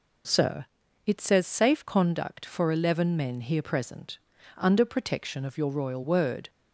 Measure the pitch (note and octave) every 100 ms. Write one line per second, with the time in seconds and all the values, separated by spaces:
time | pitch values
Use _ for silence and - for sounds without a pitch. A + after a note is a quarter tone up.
0 | _ _ - - B2 D2+ - _ _ _
1 | - G3+ - G3 F3 - A#3 D4+ - G3+
2 | F3 D#3+ - - - - E3 D#3+ E3+ E3
3 | F3 E3+ C3 B2 A#2 D#3 - C#3+ A#2 -
4 | - - _ _ - - F#3 G3+ A#3+ C4
5 | - - - C#3 C3+ C#3+ C#3+ C#3+ C3+ C3
6 | C3 F3+ C#3+ A#2+ - _ _